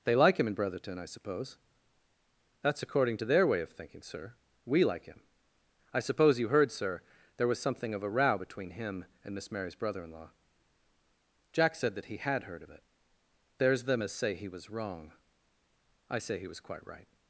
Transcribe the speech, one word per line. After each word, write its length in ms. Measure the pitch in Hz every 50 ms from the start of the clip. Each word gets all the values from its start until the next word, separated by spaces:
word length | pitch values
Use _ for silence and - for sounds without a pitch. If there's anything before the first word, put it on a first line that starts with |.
| _
They 120 | 123 117
like 240 | 127 147 185 185 -
him 80 | 139
in 80 | 110 101
Brotherton, 420 | 92 101 95 90 92 - 101 90
I 80 | 90 87
suppose?" 520 | 82 - - - 107 92 95 131 - - _ _ _ _ _ _ _ _ _ _ _ _ _ _ _ _ _ _ _ _ _ -
"That's 180 | 143 147 -
according 360 | - - - 143 131 120 113
to 80 | 104 113
their 200 | 110 143 175 196
way 160 | 147 107 87
of 80 | 82 -
thinking, 320 | - - 82 - - -
sir. 340 | - - - 82 80 110 - _ _ _ _ _ _
We 180 | 120 131 175 175
like 220 | 113 90 85 -
him. 160 | - - - _ _ _ _ _ _ _ _ _ _ _ _ _ _ -
I 60 | 127
suppose 400 | - - 131 - 156 151 131 120
you 80 | 120
heard, 240 | 104 135 151 147 120
sir, 300 | - - 107 95 90 85 _ _ - - - _ _
there 100 | - 123
was 120 | 123 120 -
something 340 | - 139 123 - - 113 107
of 80 | 101
a 80 | 101 104
row 280 | 104 127 139 135 110
between 360 | 90 90 - - - 95 87
him 340 | 85 101 117 107 98 92 90 - _ _ _
and 120 | 104 101
Miss 160 | 98 - -
Mary's 280 | 107 101 95 90 - _
brother 240 | 117 107 95 95 85
in 80 | 80
law!" 180 | 80 80 80 80 _ _ _ _ _ _ _ _ _ _ _ _ _ _ _ _ _ _ _ _ _ _ _ _
Jack 240 | - 160 160 160 160
said 200 | - - 117 95
that 100 | 101 -
he 100 | - 107
had 280 | 104 - 139 139 123 -
heard 200 | - 87 80
of 80 | 78 76
it. 140 | 73 - _ _ _ _ _ _ _ _ _ _ _ _ _ _ _
"There's 280 | _ 131 131 135 120 117
them 180 | 131 131 117
as 100 | 107 98
say 240 | - - 127 107 95
he 140 | 85 101 95
was 200 | 90 90 - -
wrong." 440 | 104 113 110 101 90 82 78 78 - _ _ _ _ _ _ _ _ _ _ _ _ _ _ _ _ _ _ _
"I 80 | 127
say 220 | 113 - - 107 87
he 80 | 95
was 120 | 87 - -
quite 260 | _ - 92 - -
right." 220 | - 82 85 90 _ _ _ _